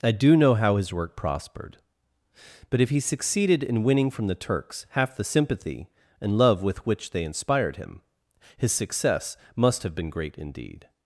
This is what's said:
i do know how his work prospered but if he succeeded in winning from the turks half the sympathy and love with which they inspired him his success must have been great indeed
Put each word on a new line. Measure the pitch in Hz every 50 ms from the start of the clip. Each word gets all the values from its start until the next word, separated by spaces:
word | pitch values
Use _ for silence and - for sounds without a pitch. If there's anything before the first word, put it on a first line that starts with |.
| -
i | 117
do | 110 101 131 143 165
know | 160 151 135 120
how | 107 113 104 101
his | 101 95 - 92
work | 85 85 85 _
prospered | - - 82 71 73 - - _ - - - - - _ _ _ _ _ _ _ _ _ _ _ - - - - - - _
but | - 123
if | 127 117
he | 143 143
succeeded | - - 156 - - - - 208 202 185 180 147 135
in | - 120 110 110
winning | 127 139 139 135 135
from | 135 - 110
the | 98 90
turks | - - - 101 78 - _ - - - _
half | - 139 131 - -
the | - 104
sympathy | - - 151 147 - - - - 82 67 60 - _ _ _ _ _ _ _
and | - 104 101
love | 110 127 123 104 90 95
with | 98 92 - -
which | 117 107 - - -
they | - 90 85
inspired | 78 76 - - - 139 139 110 76 67
him | - - 50 - - _ _ _ _ _ _ _ _ _ - _
his | - 120 113
success | - - 110 - - - - 135 92 73 - - - _ - - _
must | 113 120 127 120 - -
have | 95 78
been | 80 82 78
great | 71 82 78 73 -
indeed | - 78 73 67 62 60 50 50 - - _ _ _ _